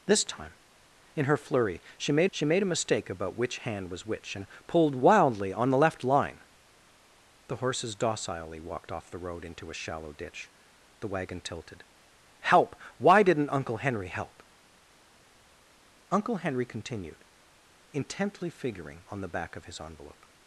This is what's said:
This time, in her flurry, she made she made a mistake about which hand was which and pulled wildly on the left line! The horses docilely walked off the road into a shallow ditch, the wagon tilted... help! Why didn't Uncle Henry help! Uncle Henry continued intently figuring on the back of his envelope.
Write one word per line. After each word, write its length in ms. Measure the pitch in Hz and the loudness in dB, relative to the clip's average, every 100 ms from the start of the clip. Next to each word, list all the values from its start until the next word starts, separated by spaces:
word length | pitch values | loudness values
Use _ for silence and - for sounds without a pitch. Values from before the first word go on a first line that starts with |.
This 180 | - 208 | 4 2
time, 320 | - - 80 - - _ - _ - | 2 -8 -14 -16 -20 _ -20 _ -10
in 100 | - | -2
her 120 | 135 147 | 2 2
flurry, 440 | - 139 110 82 - - | 2 2 2 -2 -12 -8
she 140 | - | 0
made 200 | 147 190 | 2 2
she 140 | - | 0
made 200 | 151 175 | 0 2
a 100 | 202 | 2
mistake 360 | 165 - 123 - | -2 0 0 0
about 280 | 92 95 98 | -6 -4 -2
which 220 | 123 - | -4 -2
hand 320 | 127 101 90 | -6 -6 -6
was 160 | 90 107 | -10 -6
which 280 | 107 - | -8 -6
and 120 | - 101 - - | -10 -12 -16 0
pulled 280 | 170 156 | 4 4
wildly 580 | 127 147 208 151 104 98 | 6 8 8 6 2 -4
on 180 | 95 127 | 0 2
the 60 | 131 | 4
left 260 | 156 - | 4 2
line! 380 | 123 139 87 - - _ _ _ _ _ _ _ _ _ - | 2 2 2 -6 -20 _ _ _ _ _ _ _ _ _ -10
The 80 | 123 | -4
horses 380 | 127 127 120 | -2 -2 -6
docilely 640 | 107 120 110 - 85 82 80 | -2 -2 -2 -6 -8 -8 -12
walked 320 | 82 82 - | -10 -10 -8
off 200 | 85 - | -10 -8
the 80 | 90 | -10
road 260 | 90 85 | -8 -8
into 240 | 85 85 82 | -12 -12 -12
a 60 | |
shallow 380 | 76 - 80 78 | -10 -8 -8 -10
ditch, 380 | 73 82 - - _ - _ - - | -12 -12 -12 -18 _ -20 _ -20 -12
the 60 | 107 | -6
wagon 340 | 95 92 90 | -6 -6 -8
tilted... 440 | - 85 - 92 - _ - _ _ _ | -10 -12 -12 -20 -20 _ -20 _ _ _
help! 360 | - 180 123 - - - | 4 4 4 -4 -20 2
Why 240 | 131 202 | 8 8
didn't 300 | 185 151 143 | 8 4 2
Uncle 260 | 135 127 110 | 0 -2 -2
Henry 280 | 131 113 90 | -2 -2 -6
help! 360 | 113 87 - - - _ _ _ _ _ _ _ _ _ _ _ _ _ _ _ | -8 -8 -12 -20 -20 _ _ _ _ _ _ _ _ _ _ _ _ _ _ _
Uncle 260 | 190 208 208 | -2 0 -4
Henry 280 | 175 127 | -2 -2
continued 600 | 123 113 - 110 82 - - _ _ _ _ - - | -2 -6 -8 -8 -10 -14 -20 _ _ _ _ -20 -8
intently 540 | 147 127 - 202 - 170 | -6 -6 -2 -4 -2 -10
figuring 560 | - 131 95 73 78 - | -6 -6 -6 -14 -16 -12
on 100 | 101 | -8
the 80 | 95 | -6
back 260 | 90 82 | -6 -8
of 120 | - - | -12 -14
his 120 | - | -14
envelope. 460 | 80 80 73 - - _ | -14 -16 -18 -20 -20 _